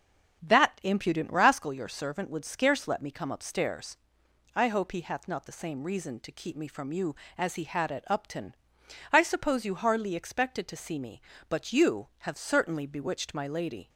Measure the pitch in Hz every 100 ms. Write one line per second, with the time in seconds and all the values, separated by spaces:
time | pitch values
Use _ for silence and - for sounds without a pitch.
0 | _ _ _ _ 160 240 302 - 190 196
1 | 190 160 151 165 233 269 156 135 107 -
2 | 143 147 196 156 - - 262 269 - 131
3 | 143 - 151 117 - - 139 78 - -
4 | _ _ _ _ _ - 240 208 180 185
5 | - 151 - 156 - - 170 139 151 196
6 | 156 113 - - 175 151 151 - 139 170
7 | 180 - - - 175 - 151 180 156 135
8 | - 214 - 147 98 - _ _ - -
9 | - 302 339 - - 262 214 185 226 226
10 | 208 170 - - 254 - 180 165 - 156
11 | 120 - - - - 156 - 247 320 107
12 | - _ - 147 - 294 - 156 139 147
13 | 139 180 - 156 143 160 170 110 -